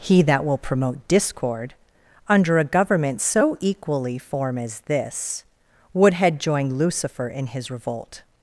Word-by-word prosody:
He 185 -2 +6
that 150 -4 +3
will 140 -2 0
promote 130 0 -4
discord, 130 - 0 0.5
under 190 -5 +5
a 160 - +5
government 170 - +1
so 295 +8 +3
equally 150 -11 -3
form 130 0 -5
as 115 -1 -8
this, 145 +4 -3 0.5
would 200 +2 +7
had 175 -4 +2
joined 140 -3 -1
Lucifer 160 -6 -1
in 135 +3 -7
his 130 -1 -9
revolt. 120 -2 -9
145 Hz, 140 wpm, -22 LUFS, 130-180 Hz, 0.5 s, would